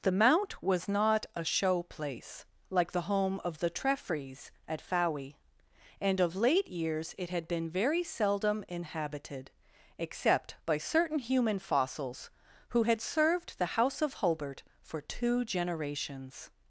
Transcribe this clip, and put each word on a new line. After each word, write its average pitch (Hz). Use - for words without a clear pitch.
The -
Mount 254
was 180
not 214
a 170
show 185
place, -
like 180
the 180
home 190
of 165
the 170
Treffrys 156
at 156
Fowey, 165
and 190
of 170
late 262
years 160
it 180
had 170
been 165
very 254
seldom 208
inhabited, 151
except -
by 156
certain 320
human 233
fossils 135
who 233
had 226
served 330
the -
house 262
of 294
Hulbert 156
for -
two 240
generations. 151